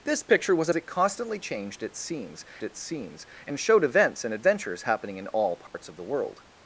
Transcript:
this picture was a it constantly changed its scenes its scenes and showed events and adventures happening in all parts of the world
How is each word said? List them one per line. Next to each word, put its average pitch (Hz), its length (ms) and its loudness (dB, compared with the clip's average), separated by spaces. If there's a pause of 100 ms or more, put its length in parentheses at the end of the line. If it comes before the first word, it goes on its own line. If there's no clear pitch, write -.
this - 200 0
picture 196 320 6
was 160 120 2
a 170 80 4
it 131 120 -2
constantly 208 520 -2
changed 101 440 -8
its - 160 -8
scenes 92 440 -8 (200)
its - 160 -10
scenes 104 440 -10 (220)
and 139 140 -6
showed 220 240 6
events 147 400 4
and 113 100 -2
adventures 110 480 0
happening 101 360 -2
in 95 100 -10
all 98 280 0
parts - 320 -14
of 82 80 -16
the 87 80 -12
world 101 400 -4 (220)